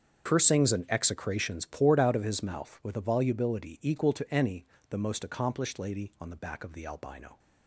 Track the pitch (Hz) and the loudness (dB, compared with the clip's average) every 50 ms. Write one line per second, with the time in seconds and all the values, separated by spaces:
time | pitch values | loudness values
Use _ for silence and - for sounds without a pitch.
0 | _ _ _ _ _ - 160 165 - - 156 147 143 120 110 92 87 - 113 113 | _ _ _ _ _ 2 4 6 6 6 6 6 6 4 4 0 0 -2 -2 2
1 | - - 104 - - 107 95 104 - - 95 82 - _ - - 143 143 151 143 | 2 0 0 0 -4 -4 -2 -2 -2 -4 -4 -8 -8 _ 0 4 6 6 6 6
2 | 131 123 117 113 104 110 104 - - 98 87 76 - - - - - 104 101 110 | 6 4 4 2 0 -2 -2 -2 -4 -4 -4 -6 -8 -12 -16 -12 -10 -8 -8 -4
3 | 95 110 113 123 131 127 117 110 120 120 117 104 82 82 82 _ - 143 156 - | -2 0 0 2 2 0 0 0 -2 -2 -2 -4 -6 -10 -14 _ -4 -4 -2 2
4 | 160 147 135 - 143 - 147 143 139 107 92 90 - _ _ _ _ _ - 101 | 2 2 2 0 -6 -2 2 2 2 2 0 -6 -12 _ _ _ _ _ -4 -2
5 | 104 107 104 - - 92 - - 123 127 127 - 131 - - - 95 101 101 98 | -2 -2 -4 -6 -8 -8 -6 -2 -2 -2 -2 -2 -6 -6 -6 -8 -6 -6 -6 -6
6 | 101 101 _ _ 85 85 85 80 - 87 78 - - 87 78 82 78 76 76 76 | -8 -10 _ _ -12 -12 -12 -10 -10 -10 -10 -10 -12 -14 -12 -12 -12 -12 -12 -12
7 | - 67 67 65 67 - - _ _ _ _ _ _ | -12 -14 -14 -16 -18 -18 -20 _ _ _ _ _ _